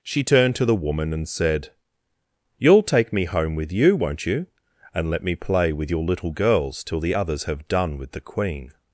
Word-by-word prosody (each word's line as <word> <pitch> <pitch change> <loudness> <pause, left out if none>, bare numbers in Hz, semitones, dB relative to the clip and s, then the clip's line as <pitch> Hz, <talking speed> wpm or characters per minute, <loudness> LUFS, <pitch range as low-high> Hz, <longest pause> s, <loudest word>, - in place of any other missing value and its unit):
She 145 - -2
turned 125 -2 +5
to 130 - 0
the 115 -1 +4
woman 80 -3 -3
and 80 0 -5
said, 80 -3 -1 0.9
"You'll 190 +10 +8
take 115 - +2
me 95 -3 0
home 80 -2 -2
with 80 +1 -6
you, 150 - +5
won't 75 - -3
you? - - -2 0.5
And 80 0 -3
let 85 - -3
me 90 -2 -2
play 90 -2 0
with 75 0 -6
your 80 -2 -2
little 90 0 -3
girls 70 -3 0
till 80 - -4
the 85 +3 -1
others 80 -8 -2
have 75 0 -7
done 90 -6 -1
with 65 -1 -13
the - - -10
Queen." 80 -11 -6
85 Hz, 210 wpm, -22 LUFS, 80-100 Hz, 0.9 s, You'll